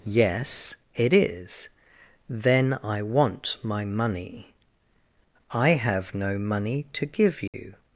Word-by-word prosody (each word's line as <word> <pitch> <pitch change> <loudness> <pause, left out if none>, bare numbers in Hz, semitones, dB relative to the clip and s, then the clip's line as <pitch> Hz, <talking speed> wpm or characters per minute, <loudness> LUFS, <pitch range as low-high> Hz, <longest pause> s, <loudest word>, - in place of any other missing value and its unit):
"Yes, 105 -4 +1 0.2
it 120 +6 +2
is." 90 - +2 0.6
"Then 130 +3 +3
I 105 0 -3
want 125 +6 +1
my 105 -2 -4
money." 100 -3 -5 1.0
"I 120 +6 +3
have 100 - 0
no 100 0 -2
money 105 +8 -3
to 145 - -3
give 170 - +1
you." 100 - -10
110 Hz, 115 wpm, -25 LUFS, 100-130 Hz, 1.0 s, Then